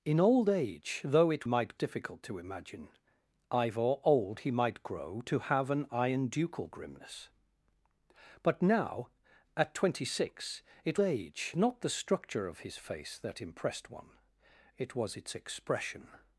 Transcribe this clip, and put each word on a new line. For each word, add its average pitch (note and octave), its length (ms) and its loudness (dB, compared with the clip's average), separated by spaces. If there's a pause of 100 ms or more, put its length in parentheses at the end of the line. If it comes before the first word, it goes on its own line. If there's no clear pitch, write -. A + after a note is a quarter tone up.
In D#3 160 4
old A3+ 300 8
age C3 540 -2
though D#3+ 260 6
it D#3 180 -2
might A#2+ 320 2
difficult - 500 -6
to F#2+ 160 -8
imagine F2 480 -10 (640)
Ivor A#2+ 500 2
old A2 380 4
he C#3+ 100 -2
might A#2+ 320 0
grow F2 440 -8
to C#3+ 120 0
have C3+ 320 0
an C#3+ 220 0
Iron B2+ 340 0
Ducal D3 400 -4
grimness. - 640 -14 (1120)
But - 180 0
now, F3 500 2 (460)
at - 200 2
twenty F3 280 2
six, - 600 -6 (200)
it D#3+ 160 0
age B2+ 560 -2
not A#3+ 260 2
the - 140 -2
structure - 520 -2
of E2 120 -10
his - 180 -10
face - 420 -10
that G#2 220 -8
impressed - 500 -6
one; - 260 -18 (580)
it - 200 -8
was A2+ 200 -2
its - 200 -12
expression. - 760 -6 (280)